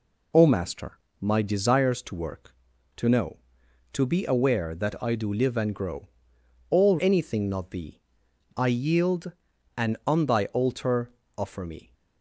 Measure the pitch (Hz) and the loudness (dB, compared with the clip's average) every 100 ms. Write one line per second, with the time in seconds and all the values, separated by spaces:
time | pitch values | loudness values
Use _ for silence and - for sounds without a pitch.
0 | _ _ _ 160 165 101 87 - 76 _ | _ _ _ 6 6 6 -2 -8 -12 _
1 | _ _ 101 107 104 101 104 131 131 120 | _ _ -2 0 0 -2 2 2 2 -2
2 | - 87 80 - - _ _ _ _ - | -8 -8 -8 -10 -20 _ _ _ _ -2
3 | 120 123 82 - _ _ _ _ _ - | 2 2 0 -8 _ _ _ _ _ -4
4 | 131 175 165 127 135 113 82 82 104 - | 0 0 0 0 2 0 -2 -4 -6 -4
5 | 117 117 107 104 131 117 107 98 95 71 | -4 -2 -2 -2 -2 0 -4 -4 -6 -8
6 | - _ _ _ _ _ _ 175 202 165 | -12 _ _ _ _ _ _ 2 4 4
7 | 190 190 - 110 101 98 90 92 78 - | 2 2 0 -2 -2 -4 -6 -10 -10 -14
8 | _ _ _ _ _ - 127 123 143 170 | _ _ _ _ _ -2 0 0 0 0
9 | 175 180 170 _ _ _ _ - 113 110 | 0 -2 -8 _ _ _ _ -4 -2 -2
10 | - 160 139 110 101 127 127 - 127 123 | 0 0 2 2 0 0 -2 -2 -2 -2
11 | 120 _ _ - 98 - 87 78 - _ | -4 _ _ -8 -8 -8 -10 -12 -18 _
12 | _ _ | _ _